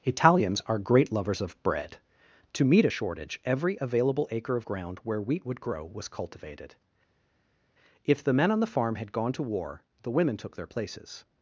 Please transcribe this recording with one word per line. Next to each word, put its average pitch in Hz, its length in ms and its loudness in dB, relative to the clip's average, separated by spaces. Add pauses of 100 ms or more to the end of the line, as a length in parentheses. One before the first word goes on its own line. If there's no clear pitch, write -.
Italians 127 600 4
are 110 140 -2
great 120 320 4
lovers 101 300 0
of 92 200 -8
bread. 76 360 0 (560)
To 147 120 2
meet 175 200 8
a 127 40 4
shortage, 82 580 -4
every 151 360 0
available 127 500 0
acre 117 240 -4
of 117 100 -4
ground 92 400 -6
where 107 160 -2
wheat 135 240 -4
would 123 160 -8
grow 80 260 -6
was 101 220 -12
cultivated. 76 680 -12 (1300)
If 143 180 2
the 135 100 2
men 151 180 4
on 220 80 0
the 220 80 0
farm 113 300 0
had 107 140 -8
gone 117 220 -2
to - 80 -6
war, 92 400 -6 (220)
the 120 80 -6
women 135 260 0
took - 180 -12
their 85 120 -10
places. - 580 -10 (180)